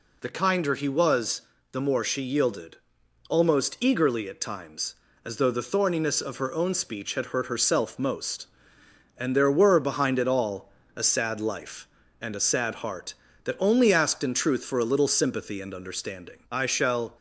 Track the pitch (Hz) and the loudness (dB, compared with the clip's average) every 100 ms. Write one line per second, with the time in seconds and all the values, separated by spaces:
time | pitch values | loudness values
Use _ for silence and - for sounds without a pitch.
0 | _ _ 131 - 185 185 147 131 139 135 | _ _ -10 0 0 2 0 -2 0 2
1 | 170 131 110 - _ _ _ 131 139 127 | 4 4 0 -6 _ _ _ -2 0 0
2 | 107 - 127 147 127 95 82 - _ _ | 0 -4 -2 0 0 -2 -14 -20 _ _
3 | _ _ - 160 170 147 135 - 254 220 | _ _ -2 2 4 4 0 0 2 4
4 | 151 117 98 95 - 98 82 78 - - | 2 0 -6 -8 -8 -8 -12 -10 -12 -12
5 | _ _ - 113 131 120 120 196 196 170 | _ _ -14 0 0 0 -2 0 0 0
6 | 156 - 143 120 131 160 180 185 - 107 | 0 -2 -4 -6 -6 -2 -2 -2 -4 -8
7 | 98 - - 131 123 117 - 156 110 - | -6 -6 -2 -4 -2 -2 2 2 0 -2
8 | 131 90 - - - _ _ _ - _ | -4 -2 -6 -10 -14 _ _ _ -20 _
9 | _ - 127 131 139 143 202 175 131 127 | _ -8 0 2 4 6 6 6 2 0
10 | 135 127 123 131 110 95 - _ _ - | 2 2 2 2 0 -4 -10 _ _ -4
11 | - - 113 110 107 92 - - - _ | 0 0 -2 -2 -4 -4 -10 -16 -18 _
12 | _ _ 117 104 - 131 117 113 113 92 | _ _ -10 -4 -2 0 -2 -4 -8 -8
13 | - - _ _ - - 190 240 233 170 | -12 -18 _ _ -8 0 2 6 6 6
14 | 147 - 135 120 165 127 - 127 117 139 | 4 0 -2 0 0 0 0 -2 2 2
15 | 139 - 139 107 - 101 95 92 92 - | 2 2 0 -2 -8 -10 -8 -10 -8 -8
16 | 107 92 87 - _ 123 127 - 135 120 | -8 -10 -14 -20 _ -4 -2 0 0 0
17 | 113 - | -4 -8